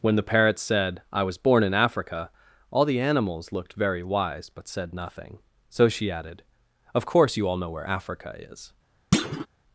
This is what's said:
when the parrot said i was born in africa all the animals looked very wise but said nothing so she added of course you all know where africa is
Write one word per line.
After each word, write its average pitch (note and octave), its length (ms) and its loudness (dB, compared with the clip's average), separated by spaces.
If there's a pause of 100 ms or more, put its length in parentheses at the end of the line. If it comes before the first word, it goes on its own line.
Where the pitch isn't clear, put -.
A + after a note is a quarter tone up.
when G#2+ 140 2
the G#2 80 2
parrot A2 340 4
said F#2+ 460 -2 (100)
i G2+ 80 0
was F#2+ 160 -2
born B2 260 4
in G2 120 0
africa G2 560 -2 (400)
all C#3 140 2
the C3+ 140 0
animals A2+ 520 -2
looked F#2 220 -8
very F#2+ 280 -2
wise F2+ 480 -4
but - 180 -18
said F2 280 -10
nothing - 460 -12 (280)
so A#2+ 200 6
she G#2+ 200 -2
added D#2+ 320 -10 (520)
of B2 120 0
course D#3+ 300 4
you G2+ 140 0
all F2+ 80 0
know F2 120 -4
where D#2 200 -10
africa F#2+ 500 -8
is - 360 -18 (1000)